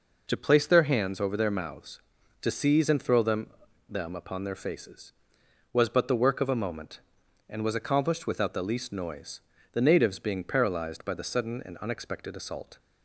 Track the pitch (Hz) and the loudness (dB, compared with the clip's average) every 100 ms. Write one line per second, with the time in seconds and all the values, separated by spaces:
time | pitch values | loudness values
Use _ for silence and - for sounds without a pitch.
0 | _ _ - 117 - 147 - 175 147 127 | _ _ -6 -4 4 4 6 4 6 2
1 | 98 95 98 101 110 98 82 71 - - | 0 -2 -2 0 0 0 -4 -10 -16 -20
2 | _ _ _ _ 120 - 143 151 151 147 | _ _ _ _ -4 0 2 4 4 2
3 | - 123 110 110 - - - _ _ 101 | 4 4 4 0 -4 -16 -20 _ _ -6
4 | 82 90 - 95 98 95 98 80 - - | -4 -8 -6 -6 -6 -6 -6 -8 -12 -18
5 | - _ _ _ _ _ _ 120 117 131 | -20 _ _ _ _ _ _ 0 4 2
6 | - 120 131 131 131 123 98 80 78 - | 2 2 2 2 -2 0 -2 -6 -12 -16
7 | _ _ _ _ - 110 110 110 - 139 | _ _ _ _ -12 -4 -2 -2 0 0
8 | 139 165 - 95 98 95 92 123 - 98 | 2 -2 -4 -2 -2 -2 -2 -4 -4 -6
9 | 85 71 - - _ _ _ 117 131 170 | -6 -8 -14 -18 _ _ _ 2 4 6
10 | 110 92 107 95 90 135 113 87 80 80 | 4 2 -4 -4 -2 2 2 0 -4 -6
11 | - 87 85 127 113 120 - 87 107 120 | -6 -6 -4 -4 -4 -8 -10 -8 -6 -8
12 | - 92 95 92 - 73 - - _ _ | -8 -8 -8 -10 -8 -10 -10 -20 _ _